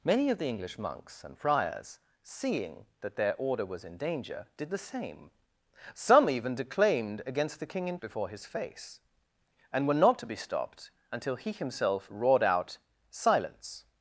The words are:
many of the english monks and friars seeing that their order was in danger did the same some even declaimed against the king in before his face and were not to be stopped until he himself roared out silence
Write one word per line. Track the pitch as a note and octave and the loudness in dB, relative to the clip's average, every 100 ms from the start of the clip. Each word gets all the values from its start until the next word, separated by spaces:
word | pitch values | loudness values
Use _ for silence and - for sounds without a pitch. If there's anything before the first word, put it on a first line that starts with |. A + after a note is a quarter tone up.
many | D3+ A#3 C#4+ | 4 4 4
of | G3+ | 0
the | D3 | -2
english | G#2+ F2+ - | -4 -6 -6
monks | G2 B1+ - - | -6 -6 -14 -18
and | C#2+ C2+ | -16 -4
friars | D3 C#3+ F2 G#1 - - _ _ | 2 4 2 -4 -12 -20 _ _
seeing | - - C4+ D#3+ F2 D#2+ - _ | -20 -6 -2 0 -2 -10 -20 _
that | G2+ | -8
their | - G#2 - | 0 0 0
order | C3+ A#2+ | -2 -2
was | F#2+ F2+ | -2 -6
in | F#2 E2+ | -10 -6
danger | D3+ D#3 - - - - | -4 -4 -6 -12 -12 -10
did | D#3 | -6
the | F#3+ | -6
same | - C4 A#2+ D2+ - _ _ _ _ - - | -6 -8 -8 -12 -20 _ _ _ _ -20 -20
some | - - C4 G#3+ | -10 8 8 8
even | B2+ A#2+ | 2 -2
declaimed | B2 B2+ - G#3 C#3+ G#2+ G#2+ | -4 -4 4 4 4 -2 -6
against | - C3+ D3+ - | -4 -2 -2 -4
the | D3+ | -8
king | F#3+ F3+ | -6 -6
in | F3+ | -6
before | G#2+ A2+ F#2+ | -8 -6 -6
his | G2+ - | -8 -10
face | A3+ - - - - _ _ _ _ _ _ _ | -8 -8 -10 -18 -20 _ _ _ _ _ _ _
and | C3 C#3 | -2 2
were | |
not | D3 G3+ B3 | 6 6 4
to | A2+ | -6
be | |
stopped | G#2+ - - B1 - - _ _ | -10 -4 -4 -4 -10 -20 _ _
until | A#2+ C#3 B2 | -6 -4 -4
he | G#3+ | -6
himself | G#3 C#3 - G#2+ G2 - | -6 -8 0 0 0 -6
roared | G2+ B2 C3 | 0 4 6
out | G#2+ F2+ F2+ - _ _ _ | 6 2 0 -14 _ _ _
silence | - A#3 E3+ E2 - - - _ _ | -2 2 2 0 -10 -16 -16 _ _